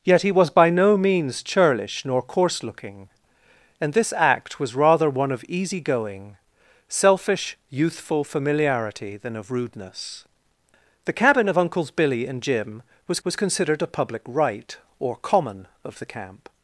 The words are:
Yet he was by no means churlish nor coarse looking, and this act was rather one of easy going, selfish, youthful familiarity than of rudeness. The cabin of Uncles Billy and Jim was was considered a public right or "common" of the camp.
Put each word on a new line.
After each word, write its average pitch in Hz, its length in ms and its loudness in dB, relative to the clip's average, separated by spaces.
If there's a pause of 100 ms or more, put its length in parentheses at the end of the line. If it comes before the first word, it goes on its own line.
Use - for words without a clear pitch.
Yet 180 200 6
he 196 80 0
was 180 180 4
by 170 200 6
no 190 280 4
means 185 460 0
churlish 135 640 0
nor 127 160 0
coarse - 420 -2
looking, 101 440 -14 (720)
and 147 120 -2
this 220 220 0
act 139 440 0
was 123 160 -6
rather 156 340 4
one 135 220 -2
of 127 160 -6
easy 180 340 -6
going, 104 540 -6 (520)
selfish, - 720 0 (120)
youthful 151 540 -2
familiarity 139 960 -2
than 113 180 -10
of 104 160 -10
rudeness. 113 720 -8 (840)
The - 80 -2
cabin 247 340 4
of 175 100 2
Uncles 170 340 0
Billy 131 340 0
and 127 160 -8
Jim 110 400 -4 (260)
was 175 160 -2
was 175 120 -4
considered 165 460 -2
a 170 60 -2
public 117 400 -6
right 123 480 -4 (240)
or 123 180 -4
"common" 110 500 -2 (160)
of - 160 -14
the 139 60 -10
camp. 98 440 -14 (160)